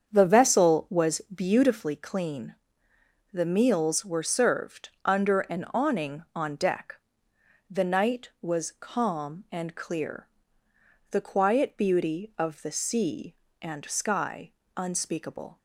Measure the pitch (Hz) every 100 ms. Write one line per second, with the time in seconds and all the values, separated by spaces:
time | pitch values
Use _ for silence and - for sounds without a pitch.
0 | _ 208 185 220 247 - 170 156 - 175
1 | 160 151 - 180 185 220 269 220 156 143
2 | - 196 170 139 113 - _ _ _ _
3 | _ _ _ 185 170 185 254 180 160 156
4 | 202 165 160 - 233 - - - - _
5 | - 196 202 196 - 180 - 226 302 214
6 | 147 147 - 165 151 147 185 - - -
7 | _ _ _ _ _ _ _ 185 185 185
8 | 220 247 - _ 170 170 156 _ - 247
9 | 226 160 147 160 - 175 165 - - 170
10 | 143 - _ _ _ _ _ _ _ _
11 | _ 202 - 196 190 240 277 _ 196 180
12 | 165 160 208 - 165 156 151 - - 233
13 | 175 - - _ _ _ 170 147 - -
14 | - 190 143 - - _ _ - 180 180
15 | - 160 - - 71 -